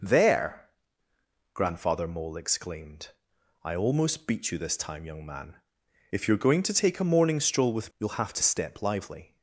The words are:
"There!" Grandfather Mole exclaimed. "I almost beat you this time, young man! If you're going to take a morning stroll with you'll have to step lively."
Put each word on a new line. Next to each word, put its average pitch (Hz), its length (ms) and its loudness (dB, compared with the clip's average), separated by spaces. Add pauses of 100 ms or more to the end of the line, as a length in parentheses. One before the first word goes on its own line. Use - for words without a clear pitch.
"There!" - 680 2 (840)
Grandfather 85 540 0
Mole 80 280 -6
exclaimed. 78 720 -6 (540)
"I 82 120 -2
almost 143 500 0
beat - 260 -2
you 87 60 -4
this 80 180 -4
time, 80 300 -10
young 78 200 -10
man! 71 320 -12 (560)
If - 160 -2
you're 107 80 6
going 147 260 4
to 208 100 -2
take 190 280 2
a 190 40 0
morning 165 360 4
stroll 127 320 2
with 110 260 -6
you'll 104 120 -2
have - 240 -4
to - 80 -2
step - 400 -2
lively." 95 500 -4 (100)